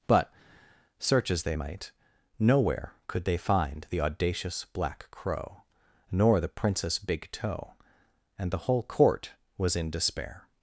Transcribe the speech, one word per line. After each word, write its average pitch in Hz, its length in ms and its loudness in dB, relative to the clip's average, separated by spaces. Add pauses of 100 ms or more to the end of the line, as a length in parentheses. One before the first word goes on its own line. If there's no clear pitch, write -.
But, 104 240 4 (680)
search - 320 2
as 87 120 0
they 78 120 -2
might, 76 380 -8 (480)
nowhere 110 540 2 (140)
could 90 180 -6
they 87 120 0
find 80 520 0
the 90 120 -2
audacious 87 720 -4
Black 78 380 -6
Crow, - 520 -8 (480)
nor 98 300 6
the 80 80 -4
Princess' - 500 -2
big - 320 -4
toe, - 420 -8 (640)
and 92 140 -4
the 90 140 -4
whole 127 180 2
court - 480 4 (260)
was 90 180 0
in 82 160 -2
despair. - 580 -6 (140)